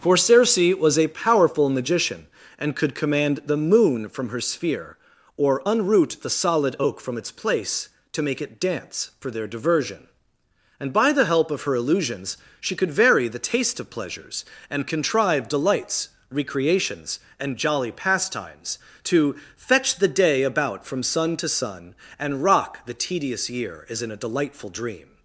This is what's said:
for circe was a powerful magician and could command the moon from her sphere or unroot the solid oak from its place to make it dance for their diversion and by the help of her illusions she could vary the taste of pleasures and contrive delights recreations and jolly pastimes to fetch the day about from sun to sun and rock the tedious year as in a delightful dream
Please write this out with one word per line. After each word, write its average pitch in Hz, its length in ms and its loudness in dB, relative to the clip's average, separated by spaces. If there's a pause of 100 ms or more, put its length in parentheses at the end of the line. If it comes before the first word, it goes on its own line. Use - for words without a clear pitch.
for 180 160 4
circe 233 400 6
was 175 400 4
a 156 160 2
powerful 170 560 4
magician 131 560 -2 (320)
and 147 180 -2
could 143 200 0
command 147 500 0
the 147 120 0
moon 151 520 4
from 123 200 -8
her 120 120 -6
sphere 98 560 -6 (400)
or 139 280 2
unroot 208 560 2
the 123 100 -6
solid 156 460 0
oak 143 220 -2
from 123 160 -6
its 110 160 -10
place - 560 -4 (240)
to 156 100 -4
make 143 200 -4
it 120 180 -10
dance - 520 -6 (100)
for 127 100 -6
their 110 160 -6
diversion 113 600 -2 (720)
and 135 100 -6
by 247 220 4
the 262 100 4
help 165 260 2
of 143 120 -4
her 143 120 0
illusions 120 600 -2 (240)
she - 160 -6
could 175 160 -2
vary 165 380 4
the 120 100 -8
taste - 400 -2
of 120 100 -12
pleasures 87 540 -10 (260)
and 143 160 -4
contrive 160 640 0
delights 156 600 -2 (200)
recreations 139 920 -2 (200)
and 135 160 -6
jolly 139 360 -2
pastimes 104 840 -4 (260)
to 151 300 2 (220)
fetch - 400 0
the 190 140 2
day 143 340 2
about 123 420 -2
from 127 180 -6
sun 165 340 -2
to 160 100 -6
sun 92 480 -6 (240)
and 139 240 -4
rock 185 420 2
the 123 80 -10
tedious 143 560 -4
year 110 380 -6
as 113 140 -6
in 113 100 -6
a 104 80 -12
delightful 123 480 -6
dream 95 440 -10 (120)